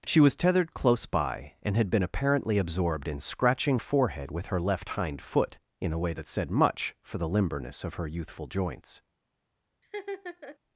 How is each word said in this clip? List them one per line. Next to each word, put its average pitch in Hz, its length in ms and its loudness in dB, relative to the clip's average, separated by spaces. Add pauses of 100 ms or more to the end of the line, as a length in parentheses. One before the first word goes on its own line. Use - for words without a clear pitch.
She - 140 4
was 143 160 8
tethered 175 380 2
close 120 320 2
by, 69 560 -2
and 101 160 2
had 110 120 2
been 98 140 2
apparently 135 540 0
absorbed 82 500 0
in 73 120 -4
scratching 127 600 2
forehead 101 540 0
with 82 160 -6
her 90 140 0
left 92 280 -2
hind 80 320 -4
foot - 380 -2 (200)
in 85 140 -2
a 82 60 -2
way 85 160 0
that 78 120 -10
said 85 220 -2
much - 540 0
for - 160 -10
the 85 100 -2
limberness 73 560 -2
of 87 100 -6
her 85 120 -4
youthful 78 400 -8
joints. 90 560 -6 (1700)